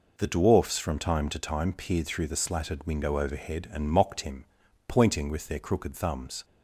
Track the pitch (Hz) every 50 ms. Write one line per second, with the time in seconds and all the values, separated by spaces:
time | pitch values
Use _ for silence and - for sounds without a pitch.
0 | _ _ _ - 104 - - 87 87 110 117 95 80 - - - - 82 78 76
1 | - 90 82 78 73 73 - - - - 76 76 82 95 90 - - - 92 85
2 | 78 - - - 82 71 78 - - - 90 82 78 - 78 71 - 82 78 76
3 | 71 73 73 71 71 69 71 73 - - 78 85 - - - 76 76 73 80 95
4 | 98 - - - - 69 67 65 - _ _ _ _ _ _ _ _ - - 123
5 | 117 107 - 80 73 73 76 80 - - 76 - - - 101 78 - 73 69 -
6 | - 87 71 65 64 65 - - - _ _ _